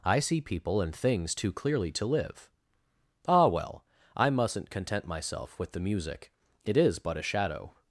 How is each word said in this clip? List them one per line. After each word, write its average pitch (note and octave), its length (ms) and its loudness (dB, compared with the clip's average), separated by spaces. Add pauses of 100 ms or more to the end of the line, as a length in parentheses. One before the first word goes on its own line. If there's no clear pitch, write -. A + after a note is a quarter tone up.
I G#2 160 4
see D#3+ 220 0
people F#2+ 400 -2
and E2 140 -2
things G2 400 0
too G2 180 -2
clearly B2 400 -2
to - 120 -2
live. - 440 -4 (760)
Ah F3 200 8
well! - 380 -2 (300)
I B2 140 4
mustn't A#2+ 400 0
content G2+ 360 -4
myself - 540 -8
with F2+ 140 -6
the F2+ 60 -6
music. F2 520 -4 (340)
It C3 120 2
is D3 220 4
but D#2+ 180 -4
a D#2 40 -6
shadow. E2 520 -4 (160)